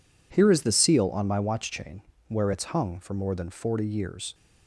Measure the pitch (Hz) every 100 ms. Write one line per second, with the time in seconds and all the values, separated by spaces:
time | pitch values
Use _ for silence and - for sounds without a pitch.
0 | _ _ _ - 208 170 117 - - 151
1 | 95 101 98 101 104 113 - - - 87
2 | - _ _ 110 101 95 - 170 104 87
3 | - 101 98 92 85 - 117 113 107 107
4 | 92 - - - _ _